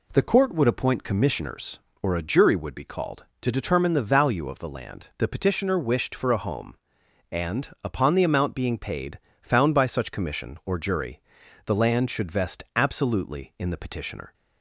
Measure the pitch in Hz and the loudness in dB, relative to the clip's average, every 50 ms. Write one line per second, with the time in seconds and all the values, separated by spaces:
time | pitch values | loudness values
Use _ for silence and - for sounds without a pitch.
0 | _ _ - 139 - - - 247 269 240 196 160 143 120 - - - 127 131 98 | _ _ 0 0 2 6 6 6 6 6 2 2 2 2 2 2 0 0 0 0
1 | _ - 101 98 123 143 - - - 62 50 - - - - - _ _ _ _ | _ -2 2 2 2 2 2 -2 -4 -6 -8 -10 -12 -12 -12 -14 _ _ _ _
2 | - 95 90 85 78 78 - 113 208 180 113 85 76 73 67 73 73 - - - | -2 0 0 0 -2 2 4 6 6 6 4 2 -2 -6 -10 -10 -14 -10 -8 -8
3 | 62 50 52 - - _ _ _ - 127 117 131 - - 180 175 175 175 170 147 | -6 -8 -8 -14 -18 _ _ _ -4 -2 -2 -2 0 2 2 2 2 2 2 0
4 | 110 101 135 139 147 143 107 87 73 65 67 - - 78 69 67 60 50 50 50 | 2 4 4 4 4 4 0 -2 -4 -6 -8 -8 -10 -10 -10 -10 -12 -14 -14 -16
5 | - - _ _ 113 - - - - 196 190 - 196 190 190 180 135 113 120 123 | -18 -20 _ _ -2 -2 -2 0 0 0 0 0 -2 0 0 0 0 0 0 0
6 | - - - - - 127 120 104 104 101 73 58 50 50 - _ _ _ _ _ | -2 -6 -6 -4 0 0 0 0 -2 -6 -6 -6 -10 -14 -18 _ _ _ _ _
7 | _ _ _ _ _ _ - 87 85 85 95 123 143 - - _ - 98 - - | _ _ _ _ _ _ -6 -4 -2 -2 -2 -4 -6 -8 -14 _ -10 -8 0 2
8 | 131 143 170 190 180 165 147 139 143 - - 131 127 123 117 107 - 107 85 71 | 2 4 4 4 4 4 4 2 0 0 -2 -2 0 0 -2 -2 -4 -6 -4 -4
9 | 65 73 - - _ _ _ _ _ - 123 120 135 156 147 143 131 123 - 127 | -6 -8 -10 -14 _ _ _ _ _ 2 4 4 4 6 4 4 2 2 0 -2
10 | 110 - - - 92 76 71 - 62 58 73 - _ 95 92 85 76 98 92 78 | -2 -2 -4 -4 -4 -4 -4 -6 -8 -10 -12 -12 _ -4 -4 -4 -2 -2 -2 -2
11 | 67 62 65 _ _ _ _ _ - - - - _ - 107 101 113 117 120 120 | -2 -6 -10 _ _ _ _ _ -20 -20 -20 -16 _ -2 2 2 4 4 4 2
12 | 127 123 - - 104 85 87 101 92 87 - - - _ _ 117 127 139 - - | 0 0 -2 -4 -4 -2 0 -2 -2 -2 -4 -10 -12 _ _ 0 0 0 0 -2
13 | 147 123 117 98 85 - 71 71 67 _ _ _ 95 90 85 - - - - 78 | 0 0 0 0 -2 -4 -8 -12 -12 _ _ _ -4 -4 -4 -6 -8 -10 -10 -8
14 | 71 - - 50 50 - _ _ _ _ _ _ | -8 -8 -10 -12 -16 -16 _ _ _ _ _ _